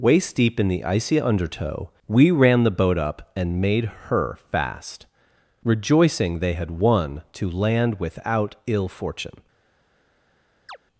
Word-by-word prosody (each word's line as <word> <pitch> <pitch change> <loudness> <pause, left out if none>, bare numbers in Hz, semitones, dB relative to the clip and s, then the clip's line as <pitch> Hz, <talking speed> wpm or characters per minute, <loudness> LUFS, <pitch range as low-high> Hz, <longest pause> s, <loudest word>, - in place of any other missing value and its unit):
Waist 180 +3 +3
deep 120 -2 +2
in 105 - +2
the 90 -2 -2
icy 115 - +1
undertow, 100 - -3 0.2
we 130 +10 +6
ran 125 -7 +6
the 115 - +3
boat 90 -1 +1
up 75 -1 -5
and 90 -1 -3
made 105 +4 +1 0.2
her - - -2
fast, - - -5 0.6
rejoicing 115 - +2
they 90 0 -1
had 85 -1 -7
won 85 -6 +1
to 100 - -5
land 110 +4 0
without 105 +5 -3
ill 105 -6 -1
fortune. 95 - -9
105 Hz, 130 wpm, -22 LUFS, 90-120 Hz, 0.6 s, we